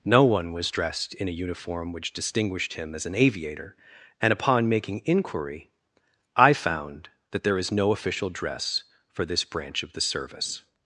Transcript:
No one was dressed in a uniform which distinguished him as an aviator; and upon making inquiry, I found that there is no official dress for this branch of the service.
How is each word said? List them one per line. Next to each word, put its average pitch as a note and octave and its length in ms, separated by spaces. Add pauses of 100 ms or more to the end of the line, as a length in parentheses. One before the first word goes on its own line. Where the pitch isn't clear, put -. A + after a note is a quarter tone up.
No A#2+ 200
one F#2+ 280
was E2+ 200
dressed - 420
in G2 140
a E2+ 100
uniform F2 560
which E2+ 180
distinguished F#2 640
him D#2+ 220
as D#2 100
an F2 80
aviator; F#2+ 640 (440)
and A2 140
upon A#2 340
making A2 380
inquiry, D#2 640 (640)
I C3+ 180
found D#2 560 (200)
that - 140
there G2+ 140
is F#2 140
no G#2 200
official G2 400
dress - 520 (280)
for F#2 140
this E2+ 180
branch C#2+ 400
of D2+ 100
the - 80
service. - 640 (220)